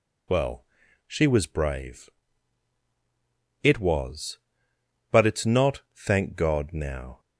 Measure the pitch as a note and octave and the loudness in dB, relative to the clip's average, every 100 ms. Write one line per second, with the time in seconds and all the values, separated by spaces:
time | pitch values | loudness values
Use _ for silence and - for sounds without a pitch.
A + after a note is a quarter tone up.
0 | _ _ _ F2+ B1+ A#1 _ _ _ _ | _ _ _ -2 -2 -8 _ _ _ _
1 | _ - D3+ A#2+ - - D2+ C2+ C2 - | _ 0 2 2 0 -2 -2 -4 -10 -18
2 | - _ _ _ _ _ _ _ _ _ | -20 _ _ _ _ _ _ _ _ _
3 | _ _ _ _ _ _ C#3 C#3+ F#2 D2+ | _ _ _ _ _ _ 2 4 0 0
4 | C2 C#2+ - - _ _ _ _ _ _ | -4 -12 -14 -16 _ _ _ _ _ _
5 | _ A2+ G#2+ - A2+ A#2+ C#3 - _ _ | _ 4 4 0 0 2 2 -2 _ _
6 | - G2 F#2+ - D#2+ D2+ C#2+ D#2+ C#2+ C2 | 0 0 0 -2 0 0 -4 -6 -6 -8
7 | B1 B1+ _ | -12 -18 _